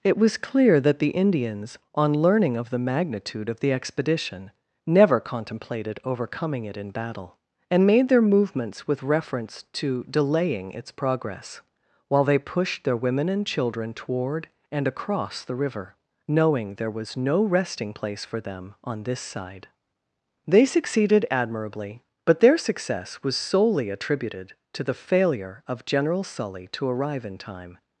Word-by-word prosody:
It 195 0 +4
was 220 0 +4
clear 255 - +5
that 145 +1 +3
the 145 0 +1
Indians, 125 - 0 0.2
on 150 0 +3
learning 170 - +4
of 120 0 -7
the 125 - -1
magnitude 125 - -3
of 115 0 -5
the 140 - +1
expedition, 130 - -3 0.4
never 195 +6 +7
contemplated 110 -2 -8
overcoming 130 +1 -4
it 100 -1 -10
in 100 -1 -9
battle, 100 -4 -9 0.3
and 180 +1 +5
made 240 +6 +6
their 250 -2 +7
movements 200 - +2
with 145 -3 -1
reference 135 -6 -2
to 130 -4 -3
delaying 150 - 0
its 115 - -12
progress, 130 -8 -5 0.5
while 140 0 +4
they 140 0 +4
pushed 180 +6 -3
their 130 - +1
women 130 +7 0
and 200 +2 -1
children 115 - -3
toward 130 +7 -4 0.2
and 145 -2 -1
across 200 +9 -4
the 125 - -7
river, 110 -8 -5 0.3
knowing 150 -10 +2
there 110 +2 -4
was 110 0 -8
no 140 +10 +2
resting 180 - -1
place 105 -1 -7
for 115 - -7
them 95 -1 -11
on 110 -3 -8
this 125 +3 -4
side. 95 0 -11 0.8
They 205 - +8
succeeded 215 -9 +3
admirably, 110 -3 -4 0.2
but 165 -1 +5
their 255 +7 +9
success - - -5
was 135 -2 -1
solely 190 - +2
attributed 105 -4 -5 0.2
to - - -5
the - - -3
failure 155 - 0
of 125 -3 -7
General 155 +7 0
Sully 95 - -9
to 135 - -3
arrive 135 +1 -3
in 100 -3 -10
time. 90 -4 -14
130 Hz, 155 wpm, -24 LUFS, 110-165 Hz, 0.8 s, their